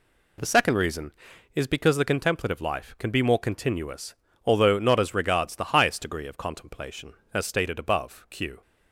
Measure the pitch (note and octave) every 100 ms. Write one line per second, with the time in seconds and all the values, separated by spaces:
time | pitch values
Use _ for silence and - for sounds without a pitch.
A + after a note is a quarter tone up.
0 | _ _ _ - - - G3 G#2+ F2+ D#2+
1 | D2 _ - - _ - C3+ D3+ E3 C#3+
2 | C#3+ C#3+ E3+ E3+ G#2 F2+ D#2+ C2+ - -
3 | A#2 B2+ B2 A#2 - G2 C3+ F2+ D2 B1+
4 | - _ _ _ - A2 G#2+ G2+ A#2 A#2
5 | F#2+ G2+ F2+ F2+ D#2 - F#2+ D#3 G2 -
6 | - D#2+ C#2 - F2 D2+ - - C#2 -
7 | - - _ G2+ - G2+ F2+ E2+ E2 F#2+
8 | B1+ - _ - E2 C2 _ _ _